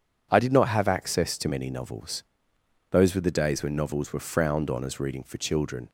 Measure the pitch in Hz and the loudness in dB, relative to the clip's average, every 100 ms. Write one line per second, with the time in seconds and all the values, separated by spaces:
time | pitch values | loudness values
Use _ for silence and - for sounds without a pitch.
0 | _ _ _ 101 123 135 113 107 101 92 | _ _ _ 2 6 4 4 2 2 0
1 | - - 82 - 78 67 65 64 64 55 | -2 -2 -2 -2 -4 -4 -6 -8 -8 -10
2 | - - _ _ _ _ _ _ _ 92 | -10 -12 _ _ _ _ _ _ _ 4
3 | 95 95 87 78 76 71 73 73 76 73 | 6 4 0 0 0 0 -2 -2 -2 -4
4 | 71 - - - 78 76 73 62 67 - | -4 -8 -2 0 2 0 -2 -4 -6 -4
5 | 69 65 - - - 78 71 64 60 | -6 -6 -10 -10 -2 -2 -2 -6 -10